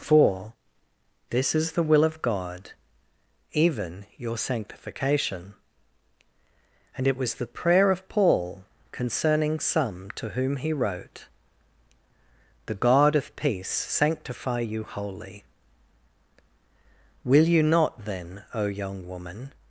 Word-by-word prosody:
For 110 Hz, -8 st, +4 dB, 0.7 s
"this 130 Hz, +3 st, +1 dB
is 160 Hz, +1 st, 0 dB
the 170 Hz, -, +1 dB
will 155 Hz, -1 st, +5 dB
of 160 Hz, 0 st, -1 dB
God, 95 Hz, -5 st, -3 dB, 0.8 s
even 105 Hz, -, 0 dB
your 115 Hz, -1 st, -5 dB
sanctification;" 110 Hz, -3 st, -3 dB, 1.4 s
and 130 Hz, -, 0 dB
it 135 Hz, -, +3 dB
was 130 Hz, -2 st, -2 dB
the 125 Hz, -, -4 dB
prayer 175 Hz, -, +4 dB
of 190 Hz, 0 st, -3 dB
Paul 95 Hz, -, +2 dB, 0.3 s
concerning 155 Hz, +5 st, 0 dB
some 105 Hz, -, -1 dB
to 110 Hz, -, -6 dB
whom 130 Hz, +4 st, -1 dB
he 155 Hz, +4 st, -2 dB
wrote 100 Hz, -11 st, -5 dB, 1.4 s
"The -, -, -4 dB
God 135 Hz, +8 st, +5 dB
of 145 Hz, -, -1 dB
peace 100 Hz, -11 st, -2 dB
sanctify 130 Hz, -5 st, -1 dB
you 110 Hz, -1 st, -4 dB
wholly." 100 Hz, 0 st, -9 dB, 1.8 s
Will 145 Hz, +5 st, +6 dB
you 170 Hz, -1 st, +5 dB
not, 155 Hz, -8 st, +2 dB
then, 95 Hz, -1 st, -8 dB
O 105 Hz, -2 st, 0 dB
young 100 Hz, -2 st, -6 dB
woman! 90 Hz, +9 st, -10 dB
125 Hz, 115 wpm, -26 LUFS, 100-155 Hz, 1.8 s, Will